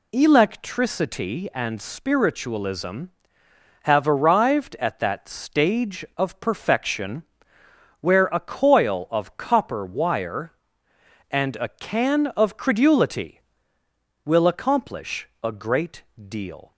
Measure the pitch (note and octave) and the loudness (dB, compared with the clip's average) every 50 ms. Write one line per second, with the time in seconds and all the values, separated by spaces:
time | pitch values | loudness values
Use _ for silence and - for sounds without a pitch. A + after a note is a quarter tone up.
0 | _ _ - B3 C#4+ D#4 D4+ B3+ G#3+ - - - - - - - B3 - - - | _ _ 0 2 4 6 8 8 6 6 2 -14 -14 -8 -2 -2 -2 -2 0 -4
1 | E3 B2 - - G2+ F#2 A2 E3+ F#3+ - - B2+ A#2+ A2+ A2 G#2 - - - - | -4 -4 -4 -6 -6 -4 -6 -6 -8 -8 -6 -6 -6 -4 -6 -8 -10 -14 -16 -10
2 | _ C4 C#4+ C#4 A#3 - - - - B2+ A2+ G#2 G2 G2 F#2+ F2+ - F2+ F#2 A#2+ | _ -2 0 2 0 0 -2 -4 -8 -6 -6 -4 -4 -4 -6 -6 -8 -10 -10 -10
3 | E3+ F#3 _ _ _ _ _ _ _ _ _ _ _ _ _ _ _ - D3 C#3+ | -12 -12 _ _ _ _ _ _ _ _ _ _ _ _ _ _ _ 2 2 4
4 | C3 D3+ D3 C3+ C#3+ D#3+ F3 G3+ A3+ C4 C#4+ D4 C4 - - - B2+ A2 - _ | 4 2 0 4 4 4 4 4 4 2 0 0 -2 -6 -8 -4 -4 -4 -2 _
5 | A#2 G2+ G2 - _ - - - - - _ D3 D3 F3 A3 A#3+ B3 G#3 F#3 - | -2 -2 -2 -4 _ -18 -16 -16 -16 -4 _ 2 2 2 2 -2 -4 -4 -6 -12
6 | - - _ - F#3+ F3+ - _ - A3+ G#3 - - - C3 - - - - - | -14 -14 _ -4 -4 -4 -4 _ -4 -4 -4 -2 0 0 0 0 0 -6 -6 -6
7 | G2 F#2+ A2 E3 - _ _ _ _ _ _ _ _ _ _ _ _ _ _ _ | -6 -8 -8 -10 -12 _ _ _ _ _ _ _ _ _ _ _ _ _ _ _
8 | - F3 F#3 F#3+ F#3+ - E3 E3+ - - - - - C#4+ C#4+ A3 C#3+ G#2+ G2 F2+ | 0 4 4 4 4 2 0 -4 -4 -6 -4 2 6 6 6 6 6 2 -2 -4
9 | F2+ _ A2+ G#2+ G2+ - _ - - - A#3+ A3 - - B2+ G#2+ G2 F2+ F#2 B2 | -4 _ -4 -4 -4 -4 _ -16 -2 0 0 0 2 -2 -6 -6 -6 -6 -4 -4
10 | D#3+ F3 D#3 G#2+ F#2 E2+ F2+ B2+ E3 E3 _ _ _ _ _ _ _ _ _ _ | -2 0 0 -2 -4 -4 -6 -8 -10 -10 _ _ _ _ _ _ _ _ _ _
11 | _ _ _ _ _ _ - C#3 C#3 C3+ B2 - A#2+ A2 _ _ - - G#3 A3+ | _ _ _ _ _ _ -2 -2 -2 -2 -4 -4 -6 -6 _ _ -12 -6 -2 -2
12 | B3 C4+ C#4+ D4 D4 C#4 - F#3 A3 G3 - - - C4+ A3+ G#3+ C4 D#4 D#4 B3+ | 0 0 0 0 -2 -2 2 0 0 0 0 -4 -2 0 2 4 4 4 6 4
13 | D#3 - - A#2+ F2 - - _ _ _ _ _ _ _ _ _ _ _ _ _ | 2 0 0 -8 -8 -8 -14 _ _ _ _ _ _ _ _ _ _ _ _ _
14 | _ _ _ _ _ D3 D#3+ E3+ E3+ F3 E3+ - - C4 C#4+ C#4 - - G2 D#2 | _ _ _ _ _ 2 2 4 4 4 2 0 0 0 0 0 -2 -6 -12 -12
15 | - - - - - _ _ _ - A2+ A2 G2+ F#2+ A2 B2 C#3+ E3+ E3+ - - | -10 -10 -12 -12 -14 _ _ _ -6 -6 -6 -6 -4 -2 0 0 -2 -4 -12 -20
16 | _ _ _ - G#2 G2 A2 G#2+ G2 F2+ D#2 - - _ _ | _ _ _ -20 -16 -10 -8 -8 -6 -8 -10 -14 -18 _ _